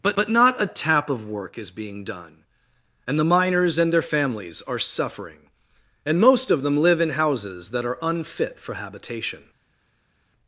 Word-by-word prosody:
But 205 +1 0
but 210 +1 0
not 245 +3 +4
a 210 - +2
tap 155 -5 +2
of 120 -6 -5
work 105 -2 -10
is 105 -5 -9
being 100 0 -11
done, 85 -7 -12 0.7
and 135 +5 -2
the 155 - +2
miners 180 -1 +3
and 170 0 +3
their 165 -1 +3
families 115 - -3
are - - -5
suffering, - - 0 0.7
and 155 +4 0
most 260 +2 +5
of 140 - +2
them 145 0 0
live 170 +2 +4
in 165 -1 +1
houses 110 - -2
that 120 0 -3
are 125 +1 -4
unfit 165 -1 -4
for - - -9
habitation. 115 -1 -7
150 Hz, 170 wpm, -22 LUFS, 110-170 Hz, 0.7 s, most